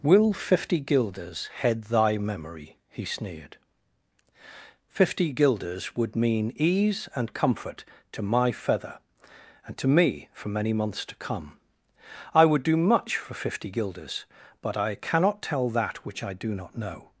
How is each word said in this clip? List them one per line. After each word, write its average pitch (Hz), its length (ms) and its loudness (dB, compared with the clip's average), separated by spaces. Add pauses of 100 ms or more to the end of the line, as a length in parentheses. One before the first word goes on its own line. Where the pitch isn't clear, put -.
"Will 202 300 6
fifty - 460 2
guilders 98 680 -2
head 113 360 -2
thy 110 340 4
memory?" 82 600 -6 (120)
he 104 160 -8
sneered. 80 520 -8 (1300)
"Fifty 170 440 0
guilders 110 640 0
would 113 200 0
mean 113 400 2
ease 196 600 0
and 120 180 -4
comfort - 520 -2 (280)
to - 80 -8
my 120 300 2
feather - 460 -2 (680)
and - 100 -10
to - 100 -2
me 135 460 2
for - 160 -8
many 107 240 0
months 107 320 -2
to - 100 -16
come. 78 440 -8 (760)
I 160 120 10
would 151 180 4
do 160 120 4
much 180 420 2
for - 180 -10
fifty - 340 -6
guilders 95 560 -6 (360)
but 107 140 -4
I 104 200 0
cannot 185 460 2
tell 127 280 0
that 110 360 -2
which - 180 -8
I 101 100 -6
do 104 220 -4
not 92 220 -8
know." 101 320 -8 (100)